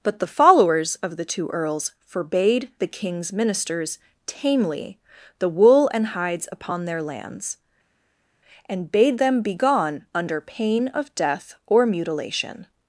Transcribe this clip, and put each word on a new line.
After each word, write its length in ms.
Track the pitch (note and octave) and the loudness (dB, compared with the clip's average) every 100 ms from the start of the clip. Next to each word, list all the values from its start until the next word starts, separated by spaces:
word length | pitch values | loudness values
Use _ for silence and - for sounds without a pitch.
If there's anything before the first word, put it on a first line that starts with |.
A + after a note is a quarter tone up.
But 160 | G#3+ G#3 | -4 -4
the 80 | E3 | -6
followers 680 | - D#4 F4+ F3+ D#3+ D#3+ | 4 6 8 6 2 -2
of 220 | - F3 E3 | -6 -10 -8
the 80 | |
two 240 | E3 - D#3+ | -8 -6 -6
earls 440 | E3+ D#3 D3+ - _ | -4 -4 -6 -8 _
forbade 680 | _ F3+ D#3 F#3 G3 B3 B3 _ | _ -8 -2 2 2 2 -4 _
the 80 | - | -8
king's 440 | - F#3+ F3 E3+ | -6 -6 -6 -6
ministers 680 | G3 A3+ G3 - E3+ D#3+ - _ _ | -2 -2 -2 -4 -6 -6 -10 _ _
tamely 760 | - - C#4 C#4 F3+ D3 - - _ - - _ | -16 -4 0 2 0 -2 -10 -16 _ -20 -20 _
the 100 | F3+ | -4
wool 400 | E3 A3 C#4 C#4+ | 6 8 8 4
and 160 | A3+ A3 | 0 -4
hides 400 | F#3 F3 F3 - | -4 -6 -6 -8
upon 340 | F#3 - F3 | -12 -8 -6
their 160 | F3 E3 | -4 -6
lands, 560 | D3+ B2 - F#3+ - - _ _ _ _ _ _ _ _ _ - - | -6 -10 -12 -12 -12 -12 _ _ _ _ _ _ _ _ _ -20 -8
and 220 | F#3+ E3+ | -8 0
bade 300 | G#3 C4+ B3 | 4 4 4
them 220 | C4 B3+ | 2 2
begone 600 | G#3+ F3 C4 C4+ D#3 D3 _ F3 | 0 0 2 2 0 -4 _ -6
under 260 | F3 D#3 | -4 -6
pain 460 | - - A3 A3+ B3+ | -8 -6 -2 0 -2
of 200 | - C#4+ | -4 -8
death 420 | - D3 D3 - - _ | -2 -2 -2 -8 -20 _
or 200 | A3 A#3+ | 2 4
mutilation. 840 | F3 E3 D3+ A2+ - - - F3+ _ | 0 -4 -6 -6 -8 -8 -12 -20 _